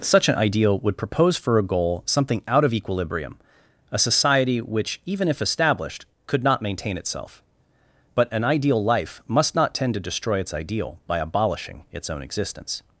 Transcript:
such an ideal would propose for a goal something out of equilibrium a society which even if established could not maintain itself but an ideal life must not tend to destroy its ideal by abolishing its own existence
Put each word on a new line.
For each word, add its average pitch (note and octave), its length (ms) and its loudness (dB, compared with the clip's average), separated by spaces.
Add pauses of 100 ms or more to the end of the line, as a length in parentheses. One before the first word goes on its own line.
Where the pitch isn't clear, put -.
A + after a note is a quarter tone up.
such - 260 4
an - 60 2
ideal G#2 440 4
would G#2 180 0
propose E3+ 400 2
for A#2 220 2
a G#2 40 2
goal F2 440 0
something C3+ 400 0
out B2 160 4
of B2+ 100 2
equilibrium E2+ 640 -4 (540)
a - 80 -2
society B2+ 600 2
which A2 460 -4
even F#3+ 220 -2
if D3+ 140 0
established C3 640 0 (200)
could C3 180 -2
not C3+ 180 4
maintain G2+ 360 -4
itself - 460 -10 (720)
but A#2+ 160 4
an A2 120 0
ideal C3+ 400 2
life G#2 440 0
must C#3 260 2
not D#3+ 220 0
tend B2+ 180 0
to G#2 60 -2
destroy G2 400 -2
its F#2 160 -6
ideal D#2+ 500 -6
by E2+ 140 0
abolishing D#2+ 720 -2
its E2 180 -8
own D2 140 -6
existence - 580 -6 (180)